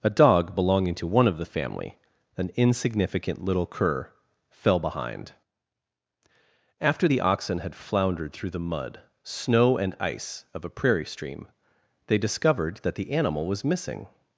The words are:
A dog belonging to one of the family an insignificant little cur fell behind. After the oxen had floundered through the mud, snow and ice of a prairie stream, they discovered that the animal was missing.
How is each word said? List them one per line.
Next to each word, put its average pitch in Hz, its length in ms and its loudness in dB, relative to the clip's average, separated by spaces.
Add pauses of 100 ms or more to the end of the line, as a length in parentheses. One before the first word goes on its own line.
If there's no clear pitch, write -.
A 110 60 2
dog 95 460 6
belonging 92 400 2
to 87 120 -8
one 117 200 4
of 87 100 2
the 82 80 -4
family 50 520 -8 (380)
an 92 200 -4
insignificant 110 880 0
little 90 240 0
cur 73 420 -2 (400)
fell 92 300 2
behind. 60 540 -8 (1500)
After - 280 2
the 135 160 4
oxen 92 380 0
had 87 160 -8
floundered 90 580 -2
through 95 180 -8
the 87 100 -6
mud, 73 400 -6 (220)
snow 123 540 4
and 92 220 -4
ice - 540 -6
of 80 100 -10
a 87 60 -8
prairie 101 380 0
stream, - 400 -12 (600)
they 107 120 2
discovered 104 640 -2
that 85 120 -2
the - 160 -8
animal 85 360 -2
was 101 180 -4
missing. 135 420 -4 (300)